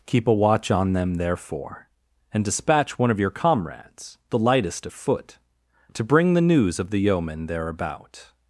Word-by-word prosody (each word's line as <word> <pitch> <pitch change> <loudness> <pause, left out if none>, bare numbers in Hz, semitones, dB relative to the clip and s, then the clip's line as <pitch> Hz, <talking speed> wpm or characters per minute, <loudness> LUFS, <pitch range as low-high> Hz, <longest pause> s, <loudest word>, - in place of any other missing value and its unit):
Keep 125 -3 0
a 115 - +6
watch 105 +1 +2
on 95 +1 +1
them 90 -1 -1
therefore; 85 0 -6 0.4
and 105 -1 -1
dispatch 145 +8 +1
one 125 -1 +2
of 105 - -1
your 100 -1 +1
comrades, - - -3
the 120 - +1
lightest 120 -6 +1
of - - -11
foot, - - -4 0.5
to 115 - -4
bring 165 +9 +4
the 175 - +4
news 145 - +3
of 95 0 -4
the 100 -2 -1
yeomen 85 -5 -1
thereabout." 80 0 -8
105 Hz, 170 wpm, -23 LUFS, 90-120 Hz, 0.5 s, a